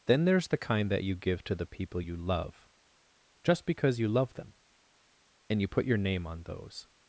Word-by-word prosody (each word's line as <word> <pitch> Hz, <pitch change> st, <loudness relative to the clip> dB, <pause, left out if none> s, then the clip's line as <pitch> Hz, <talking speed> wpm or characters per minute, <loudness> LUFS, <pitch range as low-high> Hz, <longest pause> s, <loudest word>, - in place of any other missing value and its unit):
Then 135 Hz, +8 st, +6 dB
there's 185 Hz, -1 st, +5 dB
the 155 Hz, -, +1 dB
kind 105 Hz, -6 st, 0 dB
that 100 Hz, -, +1 dB
you 95 Hz, 0 st, -1 dB
give 90 Hz, -1 st, -2 dB
to 100 Hz, -, -2 dB
the 85 Hz, -1 st, -5 dB
people 95 Hz, -1 st, -6 dB
you 85 Hz, 0 st, -6 dB
love, 85 Hz, -3 st, -4 dB, 0.7 s
just 175 Hz, 0 st, +3 dB
because 140 Hz, -8 st, +2 dB
you 110 Hz, -, +2 dB
love 125 Hz, +4 st, +2 dB
them, -, -, -14 dB, 1.0 s
and 105 Hz, -1 st, +2 dB
you 100 Hz, -, +1 dB
put 125 Hz, +7 st, 0 dB
your 120 Hz, -4 st, +3 dB
name 95 Hz, -3 st, 0 dB
on 85 Hz, 0 st, -10 dB
those. -, -, -12 dB
100 Hz, 205 wpm, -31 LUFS, 90-130 Hz, 1.0 s, Then